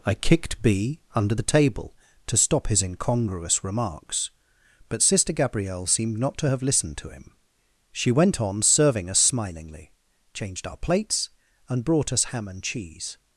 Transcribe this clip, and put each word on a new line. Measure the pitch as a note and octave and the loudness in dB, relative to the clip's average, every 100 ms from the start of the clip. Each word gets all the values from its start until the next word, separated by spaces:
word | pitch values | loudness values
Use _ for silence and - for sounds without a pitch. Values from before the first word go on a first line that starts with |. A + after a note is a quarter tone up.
I | - | -2
kicked | F#2+ - E3 - - | 0 4 4 4 0
B. | A#2+ G2 A2 D#3+ _ | 2 2 -2 -6 _
under | A#2 G2+ | 0 0
the | A2 | 0
table, | - D3+ C#3+ - - _ _ _ - | 2 4 4 0 -12 _ _ _ -2
to | A#2 | 0
stop | - D3+ - | 2 2 2
his | G#2 | 0
incongruous | F#2 F2+ - A#2+ A2 F#2 E2+ - F#2+ | -2 -4 -2 0 0 -4 -2 -2 -2
remarks. | G#2+ A2+ D2+ - - - _ _ _ _ _ - | -4 -4 -6 -8 -8 -8 _ _ _ _ _ -8
But | A2 | 0
Sister | - F#3+ - | 4 4 2
Gabrielle | E3 C3 A2 G2 F#2 F#2 | 0 0 -2 -4 -4 -2
seemed | - A2+ A2 | 0 0 -2
not | C3+ - | -2 0
to | D3 | 0
have | C3 | 0
listened | C3 - E2+ C#2+ | 0 0 -2 -10
to | - | -12
him. | D2 - _ _ _ _ _ _ | -16 -20 _ _ _ _ _ _
She | - B2 | -2 2
went | A#2+ F#3+ - | 4 4 2
on | G#2 G2+ | -2 0
serving | - - D3+ A2 F2+ | 2 4 4 2 -2
us | G2 | 2
smilingly; | - B2 G#2 E2 D#2+ D#2 D#2 _ _ _ _ | 2 0 -4 -8 -14 -18 -20 _ _ _ _
changed | - G#2 F2+ F2+ | -10 -8 -8 -10
our | - | -8
plates, | - F3 A2 - - _ _ _ _ | 0 0 0 -4 -4 _ _ _ _
and | B2+ | -2
brought | A#2 D#3+ C3 | 2 2 2
us | B2 - | -2 -2
ham | A#2+ G2+ | -4 -8
and | F#2 | -10
cheese. | - B2+ F2 E2 - - _ | -8 -8 -10 -12 -14 -14 _